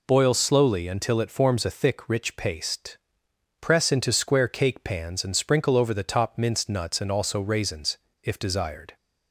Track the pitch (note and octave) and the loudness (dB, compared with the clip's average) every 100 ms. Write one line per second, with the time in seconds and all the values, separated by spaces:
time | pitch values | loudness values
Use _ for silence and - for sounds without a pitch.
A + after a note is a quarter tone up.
0 | - C3 C3 A#2+ - C#3+ C#3 F#2+ E2+ F#2+ | 4 4 4 2 4 4 4 2 -2 -4
1 | - A2+ - - C3+ B2 - - C#3 - | 0 0 -2 2 2 2 -2 0 -2 -2
2 | - A2+ - - G#2 E2+ - - - - | -4 -4 -4 -4 -6 -4 -8 -8 -10 -20
3 | _ _ _ _ _ _ - E3 - C3+ | _ _ _ _ _ _ 2 2 4 0
4 | B2 A2+ - C3+ B2 - C3+ - - F#2 | 0 -2 2 2 2 0 -2 -2 -8 -8
5 | E2 F#2 G2 F#2 - D3+ D3 B2+ A#2 G#2 | -6 -8 -4 -6 0 0 2 2 2 -2
6 | F#2+ B2 A2+ - A#2 A2 - G2+ E2+ - | -2 0 0 0 -2 -2 -2 -4 -4 -6
7 | G2+ G2+ G2+ G#2 G2 G#2+ G2+ D#2+ D2+ - | -2 -2 -2 -4 -2 -2 -2 -4 -8 -8
8 | _ _ - - G#2 F#2+ E2 D2+ - _ | _ _ -8 -4 -4 -2 -4 -8 -18 _
9 | _ _ _ | _ _ _